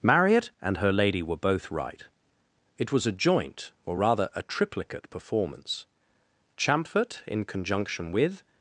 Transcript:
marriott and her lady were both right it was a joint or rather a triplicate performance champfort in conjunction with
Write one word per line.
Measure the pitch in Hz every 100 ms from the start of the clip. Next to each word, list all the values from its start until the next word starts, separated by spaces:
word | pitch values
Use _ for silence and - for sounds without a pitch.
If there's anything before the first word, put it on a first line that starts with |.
marriott | 117 156 185 233 - _
and | 95 87
her | 98
lady | 98 101 90
were | 82 80
both | 98 95 -
right | 80 65 - - _ _ _ _ _ _ _
it | 117
was | 139
a | 113
joint | 95 165 180 71 - - _
or | - 90
rather | 107 107 95
a | 87
triplicate | - - 202 - 82 - -
performance | - - 113 87 64 - - - _ _ _ _ _ _ -
champfort | - 151 160 196 240 - -
in | 107
conjunction | 104 98 92 98 101 - 85
with | 95 160 190 _ _